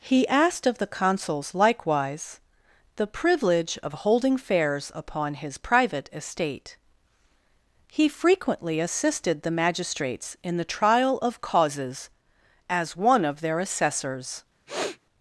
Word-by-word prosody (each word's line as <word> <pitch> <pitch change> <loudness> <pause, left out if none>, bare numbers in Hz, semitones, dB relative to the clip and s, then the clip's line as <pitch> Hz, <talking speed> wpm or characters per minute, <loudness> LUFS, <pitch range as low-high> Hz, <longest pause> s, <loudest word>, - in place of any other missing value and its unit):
He 260 -1 +4
asked 305 +6 +3
of 250 -2 +2
the 205 - -2
consuls 185 -6 -1
likewise 155 -8 +1 0.6
the 215 - -1
privilege 200 - +1
of 150 - -7
holding 240 +10 +2
fairs 155 - 0
upon 150 -2 -5
his 145 -2 -10
private 245 0 +2
estate. - - -7 1.1
He 310 0 +2
frequently 295 - +1
assisted 170 - -1
the 165 - -2
magistrates 165 -5 -2
in 175 -1 -4
the 170 - -2
trial 240 +8 +3
of 240 -1 -3
causes, 145 -7 0 0.6
as 175 -2 -2
one 230 +1 +5
of 145 0 -3
their 160 0 -1
assessors. 135 -8 -2
175 Hz, 120 wpm, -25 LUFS, 150-240 Hz, 1.1 s, one